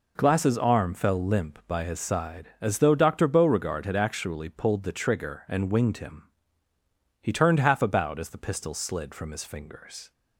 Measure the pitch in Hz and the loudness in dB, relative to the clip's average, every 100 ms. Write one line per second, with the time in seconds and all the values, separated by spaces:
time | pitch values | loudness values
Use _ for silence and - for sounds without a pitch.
0 | _ - 139 160 143 120 120 117 90 90 | _ 0 2 4 2 2 2 4 2 0
1 | 104 92 92 104 78 - - 85 85 82 | 0 0 0 0 -2 -12 -6 -6 -4 -6
2 | - 90 82 85 - _ 110 104 151 147 | -4 -4 -4 -12 -18 _ -4 4 4 6
3 | 156 - 151 160 170 107 80 78 98 98 | 4 4 4 4 4 2 0 -6 -2 0
4 | 110 - 95 80 80 - 113 104 95 - | -2 -2 -6 -6 -10 -2 0 0 -4 -4
5 | - 107 76 71 - 95 95 110 120 95 | -2 -2 -4 -12 -6 -4 0 2 0 -2
6 | 69 76 _ _ _ _ _ _ _ _ | -10 -14 _ _ _ _ _ _ _ _
7 | _ _ - - 165 160 135 135 110 95 | _ _ -6 2 4 6 4 4 2 0
8 | 76 76 80 - - 95 80 76 - 90 | -2 -6 -10 -10 -8 -8 -8 -8 -6 -6
9 | 71 - 78 76 - 80 - - - - | -8 -10 -10 -10 -12 -14 -14 -18 -18 -18
10 | - _ _ | -20 _ _